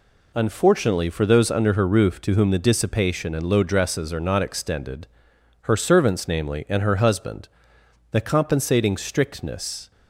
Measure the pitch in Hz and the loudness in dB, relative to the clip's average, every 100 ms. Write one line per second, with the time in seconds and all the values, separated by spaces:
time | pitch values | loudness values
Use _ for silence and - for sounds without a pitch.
0 | _ _ _ 117 110 - 180 202 120 90 | _ _ _ -4 -4 2 2 4 2 0
1 | 85 - 104 117 113 87 110 101 92 110 | -2 0 4 6 4 2 2 2 2 4
2 | 98 - - 101 101 92 104 113 87 113 | 4 0 0 2 2 2 0 0 -2 0
3 | 95 85 85 80 85 101 90 98 90 - | -2 -2 -6 -6 0 0 2 0 0 -4
4 | 78 82 87 98 92 - - 76 65 65 | -6 -4 -2 -2 -2 -6 -6 -6 -6 -12
5 | 85 _ _ _ _ _ - 110 - 180 | -14 _ _ _ _ _ -2 -2 4 4
6 | 127 92 - 82 73 73 - 101 104 98 | 4 -2 -4 -4 -2 -6 -4 -2 0 2
7 | 117 101 - 53 - _ _ _ _ _ | 2 0 -6 -14 -18 _ _ _ _ _
8 | _ 110 - 151 151 147 - 123 107 95 | _ -4 0 -2 0 -2 2 0 0 -4
9 | - - 135 - 76 60 - - - _ | -4 -2 -2 -4 -12 -10 -12 -12 -18 _